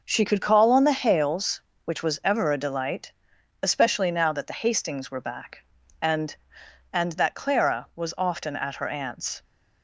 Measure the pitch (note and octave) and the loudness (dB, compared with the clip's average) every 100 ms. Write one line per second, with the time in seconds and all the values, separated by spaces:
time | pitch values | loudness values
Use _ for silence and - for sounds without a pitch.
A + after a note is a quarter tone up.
0 | - - G#3 G3+ - G#3+ A3+ B3+ C#4 C4 | -4 0 2 2 4 6 8 6 4 4
1 | B3 E3+ D3 F3 - - _ _ - D#3 | 2 4 2 0 -4 -6 _ _ -6 -2
2 | D#3+ D3 F#3 A3 E3 C#3+ C#3+ C3+ C3 F3 | -2 0 0 2 2 0 -2 -2 -4 -6
3 | - _ _ _ _ _ F#3 - A#3 - | -12 _ _ _ _ _ -4 2 2 2
4 | F#3 E3+ D#3+ C#3+ C3+ - A#3 A3+ - C#3 | 0 2 0 0 -6 -2 -2 -2 -4 -8
5 | C3+ C3 B2 B2 - - _ _ _ _ | -6 -8 -8 -10 -14 -20 _ _ _ _
6 | E3 D#3 D#3 - _ - - - _ F#3 | -2 0 -2 -8 _ -20 -20 -20 _ -2
7 | F3 D#3+ E3+ - - C4+ D3+ A#2 - - | -2 0 0 0 0 2 2 0 -8 -8
8 | E3 - F#3 E3 D#3 C#3+ C#3 - A#2+ D3 | -8 -2 -4 -2 -6 -6 -6 -6 -6 -6
9 | C3 - - - _ _ _ _ | -6 -8 -10 -10 _ _ _ _